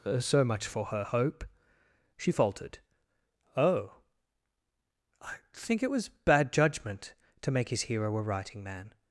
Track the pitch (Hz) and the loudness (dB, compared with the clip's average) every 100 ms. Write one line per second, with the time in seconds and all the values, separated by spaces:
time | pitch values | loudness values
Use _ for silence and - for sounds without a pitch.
0 | 101 123 - 143 127 107 - - 87 107 | 0 -2 4 4 4 0 -4 -6 -4 -4
1 | 101 120 135 - - _ _ _ _ _ | 0 0 0 -2 -16 _ _ _ _ _
2 | _ - - - 107 - - - _ _ | _ -4 -2 2 0 0 -14 -16 _ _
3 | _ _ _ _ _ - 160 156 95 - | _ _ _ _ _ 2 2 2 -4 -16
4 | _ _ _ _ _ _ _ _ _ _ | _ _ _ _ _ _ _ _ _ _
5 | _ _ - - _ - - 226 262 269 | _ _ -14 -14 _ -14 -2 0 0 -2
6 | - _ - 147 135 - 151 - 107 101 | -4 _ 4 6 6 4 4 2 -10 -12
7 | - - _ _ - 131 120 120 - 113 | -14 -20 _ _ -2 0 0 -4 -2 -2
8 | 107 110 107 98 95 104 98 95 104 _ | 0 -2 -2 -4 -4 -12 -12 -12 -14 _
9 | _ | _